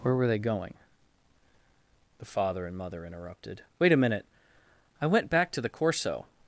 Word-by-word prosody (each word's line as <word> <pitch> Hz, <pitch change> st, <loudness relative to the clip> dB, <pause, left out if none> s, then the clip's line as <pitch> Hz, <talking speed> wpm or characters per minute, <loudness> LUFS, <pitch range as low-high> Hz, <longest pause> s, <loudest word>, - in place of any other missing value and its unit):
"Where 125 Hz, +1 st, +2 dB
were 125 Hz, -1 st, +2 dB
they 110 Hz, -2 st, +1 dB
going?" 110 Hz, -3 st, -3 dB, 1.4 s
the -, -, -17 dB
father 95 Hz, -2 st, -2 dB
and 90 Hz, +1 st, -10 dB
mother 85 Hz, -2 st, -10 dB
interrupted. 85 Hz, +1 st, -14 dB, 0.2 s
"Wait 175 Hz, 0 st, +7 dB
a -, -, +7 dB
minute. 120 Hz, -7 st, +2 dB, 0.8 s
I 150 Hz, -, +1 dB
went 225 Hz, +7 st, +3 dB
back 175 Hz, +1 st, +3 dB
to 140 Hz, -, -3 dB
the 115 Hz, -, -3 dB
Corso. 160 Hz, 0 st, -1 dB
115 Hz, 165 wpm, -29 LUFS, 90-155 Hz, 1.4 s, Wait